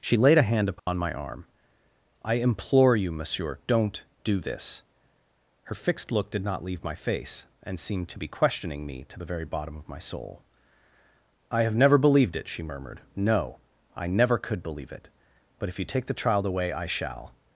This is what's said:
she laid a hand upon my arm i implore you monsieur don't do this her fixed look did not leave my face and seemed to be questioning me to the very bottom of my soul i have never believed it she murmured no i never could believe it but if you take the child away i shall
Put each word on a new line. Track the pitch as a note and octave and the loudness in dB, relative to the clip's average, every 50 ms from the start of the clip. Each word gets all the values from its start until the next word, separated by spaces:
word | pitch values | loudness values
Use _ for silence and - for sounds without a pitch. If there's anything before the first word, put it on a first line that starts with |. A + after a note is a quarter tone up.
she | - - B2 | 2 2 2
laid | G#2+ A#2 C#3 D#3+ E3+ | 6 6 6 8 6
a | A#2 | 6
hand | G2+ A#2 A2 G#2 | 4 2 2 2
upon | F2+ F2 - _ F2+ F2+ | 0 -2 -4 _ -2 -2
my | F2+ F2 E2+ D2+ | 0 -2 -2 -2
arm | C2+ C#2+ C2+ A#1 C2+ D#2+ _ _ _ _ _ _ _ _ _ _ _ _ _ _ _ - | -4 -6 -8 -10 -12 -14 _ _ _ _ _ _ _ _ _ _ _ _ _ _ _ -2
i | G#2+ A#2 | -2 0
implore | B2 A#2+ B2+ A2 - - - - C3 C3 C3 A#2+ | 2 2 2 0 0 -2 4 6 6 8 8 6
you | G#2+ G2 F2 | 4 0 -2
monsieur | E2 D#2 D#2 - - - E2+ D2+ C#2 - _ | -4 -4 -6 -6 -4 -4 -4 -6 -6 -8 _
don't | - A#2+ A#2 G#2+ G#2 - - - _ _ _ _ | 0 2 2 2 0 -2 -8 -16 _ _ _ _
do | G#2+ G2+ F#2+ | -2 -2 -2
this | - - A#1 - - - - - _ _ _ _ _ _ _ _ _ _ _ _ _ _ _ _ _ | -2 -6 -6 -4 -4 -4 -4 -6 _ _ _ _ _ _ _ _ _ _ _ _ _ _ _ _ _
her | - - | -10 -10
fixed | - - - - - - - | -2 -2 0 0 0 -2 0
look | B2 G#2+ G2 - | 0 0 0 0
did | - G2 G2 | -4 -4 -2
not | G#2 F#2+ C2+ D2+ | -2 -4 -4 -4
leave | F#2 F#2 E2 - | -6 -6 -4 -6
my | E2 D2+ | -6 -8
face | - - A#2+ G2+ C2+ B1 - - - - _ _ _ | -4 -4 -4 -4 -2 -4 -4 -6 -6 -8 _ _ _
and | - - F#2+ F2+ | -10 -8 -4 -4
seemed | - - G#2 F#2 F2+ - | -2 -2 -2 -4 -4 -6
to | - | -8
be | F2+ E2+ | -10 -10
questioning | D#2 - - D#3+ D3 - - - F2 D2 D2 D2 | -10 0 2 2 2 2 -2 -6 -6 -6 -6 -8
me | C#2+ C2+ B1+ C#2 _ | -8 -10 -10 -12 _
to | - F2 | -12 -12
the | F2 D#2+ | -8 -6
very | F2+ E2 E2 | -6 -6 -6
bottom | D#2 D#2+ D#2 D2+ D2+ D2+ | -6 -6 -6 -6 -8 -12
of | D2+ D2+ | -14 -12
my | - D2+ - | -12 -10 -6
soul | - - - C#2+ A1 G1+ G1+ - _ _ _ _ _ _ _ _ _ _ _ _ _ _ _ _ _ _ _ _ _ _ | -6 -6 -6 -6 -10 -10 -14 -16 _ _ _ _ _ _ _ _ _ _ _ _ _ _ _ _ _ _ _ _ _ _
i | A#2 A#2 | 0 2
have | A#2 A2 G#2+ | 2 2 4
never | A2+ C3 C#3 C#3+ C3+ | 6 8 8 8 8
believed | C3+ D3 C#3 C#3+ B2+ F#2 D#2+ | 8 6 8 6 6 4 2
it | - - | -6 -6
she | - - - E2 | -6 -8 -8 -8
murmured | D#2 C#2+ C#2 C2+ A#1+ A1+ - - _ _ | -8 -8 -8 -10 -12 -12 -14 -18 _ _
no | G2 G2 G#2+ A2+ G#2 D2 B1 B1 - _ _ _ _ _ _ _ | 0 2 4 4 2 2 -2 -8 -16 _ _ _ _ _ _ _
i | - F2 | -6 -4
never | F2 F#2 G#2 A#2+ A2+ - - | 0 2 2 4 4 2 -2
could | - - A2 F2+ - | 0 -4 -6 -4 -4
believe | E2 D2+ D2 C#2 - | -8 -8 -8 -10 -12
it | - - - - _ _ _ _ _ _ _ _ _ _ | -14 -16 -16 -20 _ _ _ _ _ _ _ _ _ _
but | G#2 F#2+ | -6 -6
if | - | -4
you | - F#2 | -6 -6
take | - - B2+ - | -2 -4 -4 -4
the | - - - | -2 -6 -2
child | - A#2+ G#2+ G2+ G2 | 0 2 2 2 0
away | G2 F2+ F#2 F2+ F2+ | 0 0 0 -2 -2
i | D#2 E2 F2 | -2 -4 -4
shall | E2 - - E2 C#2 B1 A#1 A#1+ - - _ _ _ _ | -4 -4 -4 -4 -6 -8 -10 -14 -16 -20 _ _ _ _